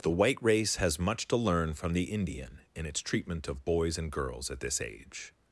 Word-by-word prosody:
The - - +1
white 100 +12 +4
race 110 -2 +4
has 85 -6 +2
much 100 +6 -1
to - - +3
learn 85 -8 +2
from 90 +1 -3
the 90 0 +2
Indian 90 - -5
in 80 - -6
its 75 - -2
treatment 80 -4 -3
of 70 0 -7
boys 85 0 +1
and 80 -1 -4
girls 70 -4 -4
at - - -9
this - - 0
age. - - -10
85 Hz, 220 wpm, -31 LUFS, 80-100 Hz, -, white